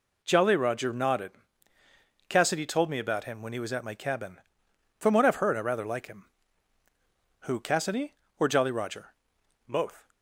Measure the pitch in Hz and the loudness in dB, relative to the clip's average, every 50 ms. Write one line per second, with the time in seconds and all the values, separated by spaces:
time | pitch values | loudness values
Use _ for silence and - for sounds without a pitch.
0 | _ _ _ _ _ - 180 170 185 214 208 151 127 120 117 117 127 123 117 123 | _ _ _ _ _ 2 4 4 6 6 4 4 2 0 0 0 -4 -4 -2 -2
1 | 127 135 131 110 95 95 _ _ _ _ _ _ _ _ _ _ _ _ _ _ | 0 0 0 -2 -4 -10 _ _ _ _ _ _ _ _ _ _ _ _ _ _
2 | _ _ _ _ _ _ - 180 175 - 185 156 156 147 - 160 170 156 147 123 | _ _ _ _ _ _ 4 4 4 4 2 -4 -6 -2 0 0 0 2 -2 -4
3 | 110 113 110 104 - 123 113 110 107 113 117 123 117 113 127 123 120 110 107 - | -2 -2 -2 -4 -4 -8 -12 -10 -10 -10 -8 -6 -6 -4 -6 -6 -6 -8 -12 -8
4 | - 139 135 120 110 95 92 - _ _ _ _ _ _ _ _ _ _ _ _ | -6 -6 -4 -4 -8 -12 -14 -20 _ _ _ _ _ _ _ _ _ _ _ _
5 | - 220 214 220 262 262 - - 190 208 139 110 107 120 127 113 107 107 117 127 | 2 4 4 6 6 4 4 4 0 0 0 0 0 -2 -2 -2 -2 -4 -6 -6
6 | - - 107 101 92 _ _ _ _ _ _ _ _ _ _ _ _ _ _ _ | -8 -12 -20 -20 -20 _ _ _ _ _ _ _ _ _ _ _ _ _ _ _
7 | _ _ _ _ _ _ _ _ - - 131 110 - - 147 160 - - 190 247 | _ _ _ _ _ _ _ _ -6 -4 -4 -4 -2 -2 -2 -2 0 -4 -4 -4
8 | 285 294 _ _ _ _ _ _ 160 139 135 139 131 131 120 113 104 95 - - | -6 -8 _ _ _ _ _ _ 0 2 4 2 2 2 -2 -4 -6 -6 -10 -14
9 | - - _ _ _ _ _ _ _ _ _ _ _ - 123 156 160 - - - | -16 -20 _ _ _ _ _ _ _ _ _ _ _ -4 -4 -2 -2 -4 -8 -20
10 | _ _ _ _ | _ _ _ _